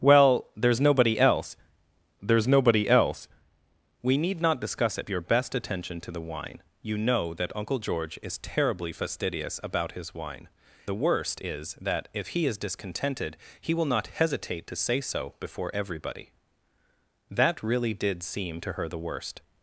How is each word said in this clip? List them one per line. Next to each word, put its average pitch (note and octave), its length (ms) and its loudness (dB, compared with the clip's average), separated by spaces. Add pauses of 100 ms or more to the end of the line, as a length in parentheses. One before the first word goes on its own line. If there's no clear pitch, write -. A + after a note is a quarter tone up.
"Well, C#3 560 8
there's A#2+ 240 4
nobody B2+ 380 4
else G#2 360 4 (680)
there's A2 260 4
nobody A#2+ 400 4
else." G2 380 4 (720)
"We C3 160 2
need E3+ 240 0
not D#3+ 220 2
discuss G#2+ 340 0
it, - 140 -6
Your F#2 120 -2
best A#2+ 340 0
attention F2+ 460 -4
to - 100 -10
the E2+ 80 -6
wine; D#2+ 420 -8 (200)
you G#2+ 160 -2
know G#2+ 380 0
that F2+ 200 -4
Uncle G#2+ 240 -2
George E2 420 -4
is F#2+ 160 -8
terribly F#2 540 -2
fastidious E2+ 720 -4
about F2 300 -2
his F2 200 -10
wine, D#2 360 -10 (380)
the G2+ 80 -2
worst A#2 480 0
is D#2 380 -8
that F#2 320 -2
if G2+ 220 -4
he F3 100 0
is A2+ 140 -2
discontented, G#2 800 -4 (220)
he - 140 -2
will E3 140 0
not A#2+ 320 -2
hesitate A#2+ 480 -2
to - 80 -8
say C3 260 -2
so C#2+ 380 -6
before F2+ 340 -6
everybody." D#2+ 560 -6 (1000)
That B2+ 320 2
really A#2 320 0
did G2 260 -2
seem F2 400 -6
to F#2 120 -6
her F2 140 -4
the D#2+ 120 -6
worst. D#2 420 -8 (220)